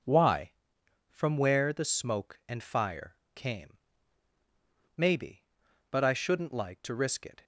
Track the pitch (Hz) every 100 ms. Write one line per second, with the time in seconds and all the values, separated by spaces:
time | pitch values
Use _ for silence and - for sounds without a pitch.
0 | - 151 156 76 76 _ _ _ _ _
1 | _ - 156 151 139 139 143 151 151 -
2 | 123 107 - - - 120 - 123 104 78
3 | - _ _ - 131 104 71 _ _ _
4 | _ _ _ _ _ _ _ _ _ -
5 | 175 165 73 - _ _ _ _ _ 135
6 | 135 131 - 180 165 123 95 90 - 120
7 | 135 - - -